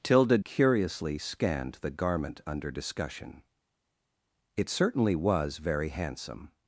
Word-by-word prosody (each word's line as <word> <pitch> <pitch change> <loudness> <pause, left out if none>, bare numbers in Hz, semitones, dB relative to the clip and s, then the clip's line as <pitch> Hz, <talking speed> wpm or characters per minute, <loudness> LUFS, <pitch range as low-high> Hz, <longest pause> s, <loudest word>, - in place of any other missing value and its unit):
'Tilda 125 -2 +7
Curiously 100 - +2
scanned 65 -3 -3
the 75 - -6
garment 85 -1 -2
under 75 -1 -6
discussion. - - -7 1.1
It - - -1
certainly 105 -5 +3
was 80 -5 +1
very 75 +1 -2
handsome. - - -8
80 Hz, 110 wpm, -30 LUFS, 75-105 Hz, 1.1 s, Tilda